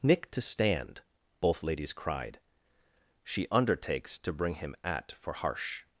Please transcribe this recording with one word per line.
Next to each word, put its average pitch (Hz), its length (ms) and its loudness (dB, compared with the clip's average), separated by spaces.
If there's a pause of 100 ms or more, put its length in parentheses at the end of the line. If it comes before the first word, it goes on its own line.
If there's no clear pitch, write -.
"Nick 143 280 4
to 127 100 -2
stand?" 98 600 0 (380)
both 85 240 2
ladies 76 300 -2
cried. 64 460 -6 (840)
"She - 280 -2
undertakes 98 680 2
to - 140 -4
bring 82 220 0
him 73 280 -8
at 80 280 -4
for - 220 -8
Harsh. - 500 -4 (160)